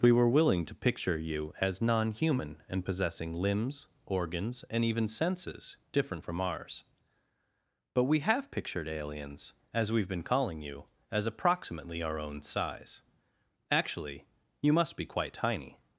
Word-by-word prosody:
We 120 - +10
were 120 0 +7
willing 120 - +5
to - - -9
picture 85 -4 +1
you 75 -1 -3
as 95 -1 +1
non 115 -1 +3
human 110 - 0
and 95 0 -2
possessing 85 -3 -2
limbs, 105 +10 0 0.2
organs, 95 +6 -2
and 115 0 +2
even 115 -1 +2
senses 175 +9 -2 0.2
different - - 0
from 85 +1 -5
ours; 90 -3 -3 1.1
but 125 - +6
we 155 +4 +4
have 240 - +2
pictured 80 -3 -4
'aliens', 75 -2 -6 0.2
as 115 -1 +2
we've 110 -5 +2
been 90 -3 -3
calling 120 - +1
you, 70 -1 -9 0.2
as 105 +1 +1
approximately 85 - 0
our 80 -1 -2
own 75 -1 -7
size. - - -2 0.7
Actually, 70 -1 0 0.3
you 150 +1 +6
must 170 +1 +3
be - - -3
quite - - -2
tiny." - - -2
95 Hz, 150 wpm, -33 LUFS, 80-120 Hz, 1.1 s, We